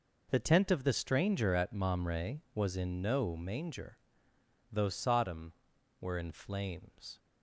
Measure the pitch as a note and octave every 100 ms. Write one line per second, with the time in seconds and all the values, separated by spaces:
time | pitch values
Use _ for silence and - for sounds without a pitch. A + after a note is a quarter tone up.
0 | _ _ - B2+ - F3 G3+ E3 C3 -
1 | - C3+ G3 F3+ G#2 F2+ F2+ G2+ F#2+ F2+
2 | F2 E2+ F2+ D3+ _ - G2+ F#2 F2+ F2+
3 | G2 C#3 G2+ E2 F2 A#2 E3+ - - -
4 | _ _ _ _ _ _ _ G#2+ G2+ -
5 | B2+ A#2+ G2+ E2 E2 - _ _ _ _
6 | F#2 F2 E2+ - - G2 G2 E2 - -
7 | - - _ _